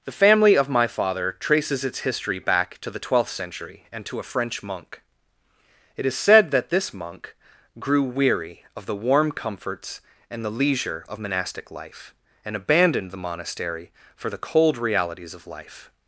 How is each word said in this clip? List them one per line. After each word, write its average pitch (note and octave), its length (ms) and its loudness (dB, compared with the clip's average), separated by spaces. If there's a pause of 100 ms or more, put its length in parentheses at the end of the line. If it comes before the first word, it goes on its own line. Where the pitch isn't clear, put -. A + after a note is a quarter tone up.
The - 220 2
family G#3+ 320 8
of C3+ 100 4
my A#2+ 200 4
father F#2 520 -2
traces C#3+ 460 0
its B2 140 -4
history G#2 400 -4
back F2+ 420 0
to - 80 -8
the G#2 100 -10
twelfth A#2+ 300 2
century F2 640 -10
and A2+ 160 -10
to B2 100 -6
a G#2 140 -8
French A#2+ 340 -4
monk. F#2+ 400 -12 (960)
It C3 100 -2
is B2 100 0
said G3+ 360 6
that B2+ 180 0
this - 220 0
monk F2 420 -12 (460)
grew C#3+ 220 2
weary A#2+ 640 0 (120)
of G#2 100 -12
the G#2+ 80 -2
warm C#3 380 2
comforts - 680 -8 (300)
and A#2 140 -6
the A2 100 -4
leisure A#2+ 540 0
of G#2+ 120 -10
monastic F#2+ 540 -6
life, D#2+ 420 -14 (300)
and G#2+ 120 -6
abandoned C3 560 2
the G2 80 -10
monastery F2 720 -8 (240)
for A#2 140 -6
the G2 80 -8
cold D#3+ 400 2
realities F2+ 580 -2
of E2 100 -18
life. - 460 -16 (160)